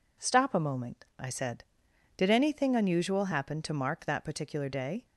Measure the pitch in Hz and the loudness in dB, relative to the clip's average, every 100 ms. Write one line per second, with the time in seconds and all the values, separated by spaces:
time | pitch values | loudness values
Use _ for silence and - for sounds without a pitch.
0 | _ _ - 254 262 180 151 131 120 - | _ _ 2 4 4 0 0 -2 -6 -10
1 | - - 131 - 131 117 - _ _ _ | -20 -12 -10 -4 -4 -6 -14 _ _ _
2 | _ - 190 226 302 294 269 247 196 170 | _ 0 4 4 4 2 2 2 4 2
3 | 175 196 196 151 - 156 - 151 131 160 | 2 0 0 -2 -4 -8 -4 -2 -2 -4
4 | - 147 - - 151 151 139 135 131 208 | -4 -4 -6 -8 -6 -4 -4 -4 -6 -8
5 | _ | _